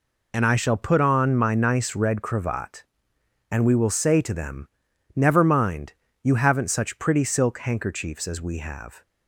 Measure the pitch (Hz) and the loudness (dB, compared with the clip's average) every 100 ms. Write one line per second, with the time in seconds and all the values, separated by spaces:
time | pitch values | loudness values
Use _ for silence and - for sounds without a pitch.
0 | _ _ _ 113 113 120 - 113 - 165 | _ _ _ 0 2 2 0 -2 2 2
1 | 143 135 131 127 113 110 117 123 117 107 | 4 2 2 2 2 2 2 0 -2 -2
2 | 110 107 - 110 87 64 55 - _ _ | 0 0 -4 -4 -4 -6 -10 -18 _ _
3 | _ _ _ _ _ 117 120 120 113 - | _ _ _ _ _ 0 4 4 2 0
4 | 156 160 - 82 73 67 71 _ _ _ | 2 2 0 -6 -8 -10 -16 _ _ _
5 | _ - 139 156 165 147 107 78 73 _ | _ 0 2 4 4 4 0 -4 -10 _
6 | _ _ 127 123 139 135 - - 117 - | _ _ 0 2 2 2 -2 -4 -4 -4
7 | - 147 135 - 123 - 123 117 101 - | 0 0 0 0 0 -2 -6 -4 -4 -6
8 | 82 78 - 85 85 82 76 69 57 - | -8 -8 -8 -6 -6 -6 -8 -12 -14 -20
9 | _ _ | _ _